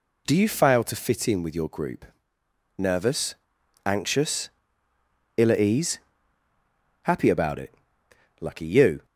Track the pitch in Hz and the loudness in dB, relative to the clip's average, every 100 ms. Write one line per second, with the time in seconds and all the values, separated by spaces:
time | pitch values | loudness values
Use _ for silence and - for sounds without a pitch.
0 | _ _ - 156 214 - 147 123 110 110 | _ _ -2 2 2 4 4 4 2 -6
1 | - 120 - 98 82 80 78 - 71 60 | -4 -2 0 -2 -2 -6 -6 -6 -8 -10
2 | - _ _ _ _ _ _ - 95 90 | -18 _ _ _ _ _ _ -4 -2 0
3 | 104 147 - - _ _ _ _ 98 101 | -2 -2 -6 -10 _ _ _ _ -4 -2
4 | - 135 156 - - _ _ _ _ _ | -2 -2 -2 -6 -10 _ _ _ _ _
5 | _ _ _ - 113 101 104 120 175 - | _ _ _ 0 2 4 2 0 -4 -8
6 | _ _ _ _ _ _ _ _ _ _ | _ _ _ _ _ _ _ _ _ _
7 | - 175 117 85 80 67 65 _ _ _ | -4 2 2 2 -2 -6 -12 _ _ _
8 | _ _ _ _ 78 - 80 110 120 71 | _ _ _ _ -12 -10 0 4 4 2
9 | _ | _